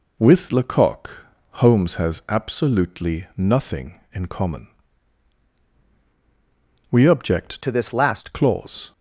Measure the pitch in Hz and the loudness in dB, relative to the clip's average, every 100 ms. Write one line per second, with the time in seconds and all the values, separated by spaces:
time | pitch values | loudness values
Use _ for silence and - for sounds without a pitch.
0 | _ _ 117 180 - 123 127 - 90 - | _ _ 4 4 4 -4 -2 2 0 0
1 | - - - _ _ - 120 113 87 - | -18 -20 -20 _ _ 2 4 4 0 -2
2 | 82 80 - 107 - - 147 107 87 - | -4 -4 -4 -6 -6 -4 0 0 -2 -4
3 | 85 82 87 - 95 127 - 78 65 - | -6 -6 -8 -4 0 0 -2 -10 -10 -18
4 | _ 95 90 - 92 69 53 _ _ _ | _ -10 -10 -6 -6 -6 -14 _ _ _
5 | _ _ _ _ _ _ _ _ _ _ | _ _ _ _ _ _ _ _ _ _
6 | _ _ _ _ _ _ _ _ _ 120 | _ _ _ _ _ _ _ _ _ 4
7 | 143 151 - 85 - - 135 120 113 120 | 4 4 0 -4 -4 -8 -4 -4 -4 -2
8 | 139 110 - - 139 90 - - - _ | -2 -2 -12 -2 0 0 -6 -12 -12 _